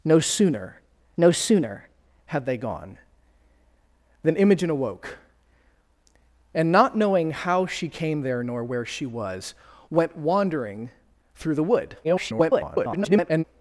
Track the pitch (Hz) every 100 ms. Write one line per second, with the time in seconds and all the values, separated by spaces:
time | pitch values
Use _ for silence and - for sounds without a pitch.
0 | 156 160 156 - 196 110 92 - _ _
1 | _ - 170 170 - 208 117 98 - _
2 | _ _ _ 151 123 123 113 80 87 -
3 | _ _ _ _ _ _ _ _ _ _
4 | _ _ 160 175 196 180 170 147 123 90
5 | - - _ _ _ _ _ _ _ _
6 | _ _ _ _ _ 165 165 185 262 214
7 | 208 190 160 151 185 180 185 - 160 -
8 | 160 151 131 123 123 120 120 123 117 -
9 | 139 117 101 95 - - - - _ 160
10 | 165 165 151 190 196 156 107 101 120 _
11 | _ _ _ _ 160 147 165 240 - -
12 | 160 180 - 156 160 269 71 - - 180
13 | 196 202 175 160 160 _